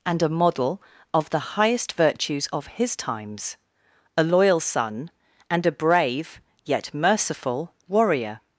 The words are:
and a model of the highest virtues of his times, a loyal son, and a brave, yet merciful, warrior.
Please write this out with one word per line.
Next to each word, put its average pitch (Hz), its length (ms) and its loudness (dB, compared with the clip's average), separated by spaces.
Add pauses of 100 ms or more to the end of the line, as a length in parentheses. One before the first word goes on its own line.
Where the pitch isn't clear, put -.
and 170 180 0
a 160 60 2
model 165 520 0 (320)
of 156 160 0
the - 280 -4
highest 220 360 0
virtues 147 580 0
of 147 160 -6
his - 280 -4
times, 107 600 -8 (600)
a 160 60 4
loyal 180 360 4
son, 117 520 -4 (380)
and 175 160 2
a 160 60 4
brave, 156 680 0 (240)
yet 131 300 -2
merciful, 156 800 -2 (140)
warrior. 160 520 0 (180)